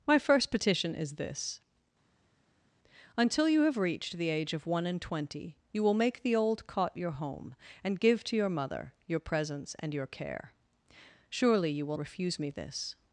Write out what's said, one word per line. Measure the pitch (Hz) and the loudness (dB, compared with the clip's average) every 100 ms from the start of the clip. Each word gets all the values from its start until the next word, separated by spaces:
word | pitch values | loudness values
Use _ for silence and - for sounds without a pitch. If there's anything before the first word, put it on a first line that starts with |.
| - | 4
My | 294 | 4
first | - 277 - | 6 4 4
petition | 226 214 170 170 | 0 2 0 -2
is | - 151 | -4 -6
this: | 147 - 135 - - _ _ _ _ _ _ _ _ _ _ _ _ _ - - - | -6 -8 -6 -10 -10 _ _ _ _ _ _ _ _ _ _ _ _ _ -20 -8 2
Until | 240 - 311 | 2 4 4
you | 311 | 6
have | 302 247 | 4 4
reached | 185 151 - 170 | 0 0 -6 -2
the | 165 | 0
age | 156 156 | 0 -2
of | 160 165 | -4 -2
one | 170 | -2
and | 175 180 | 0 -4
twenty | - 160 147 - 165 - _ | -4 -4 -4 -8 -12 -16 _
you | 214 | 0
will | 208 | 2
make | 214 240 247 | 4 2 0
the | 247 | 0
old | 226 220 226 - | 2 2 -2 -4
cot | - 175 | -2 -2
your | - 175 | -2 -6
home, | 143 147 - - 127 - - | -4 -8 -8 -12 -18 -20 -8
and | 190 196 | -4 4
give | 226 233 | 4 4
to | - 220 | 0 -2
your | 202 | 0
mother | 165 135 58 139 _ - | -2 -4 -6 -10 _ -4
your | 160 | -4
presence | - 156 151 143 147 - | 0 -2 -2 -6 -10 -8
and | 156 | -6
your | 147 135 | -6 -8
care. | - 143 60 - _ _ _ _ - - _ _ | -8 -8 -8 -10 _ _ _ _ -20 -20 _ _
Surely, | - 247 214 165 | 2 4 4 2
you | 147 147 | -2 -4
will | 151 | -4
refuse | 147 - 180 165 | -6 -4 -4 -2
me | 147 | -6
this. | 143 80 - - - _ | -6 -10 -10 -10 -12 _